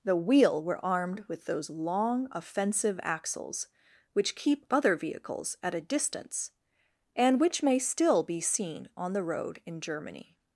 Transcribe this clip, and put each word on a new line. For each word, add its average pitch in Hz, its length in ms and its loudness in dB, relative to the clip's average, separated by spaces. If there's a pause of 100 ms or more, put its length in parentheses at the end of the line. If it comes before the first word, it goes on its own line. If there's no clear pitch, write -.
The 190 120 2
wheel 175 480 6
were 170 200 -4
armed 185 440 -2
with 165 180 -8
those 156 240 -4
long, 202 640 -2
offensive 196 720 -2
axles - 640 -6 (460)
which 202 220 0
keep 285 340 0
other 247 260 4
vehicles - 680 -8
at 180 120 -2
a 165 60 -2
distance, - 720 -4 (640)
and 254 240 4
which 339 240 2
may 262 160 4
still 277 440 2
be 170 180 -4
seen 160 560 -2
on 180 160 -4
the 196 100 0
road - 420 -4
in 165 140 -8
Germany. 151 580 -10 (180)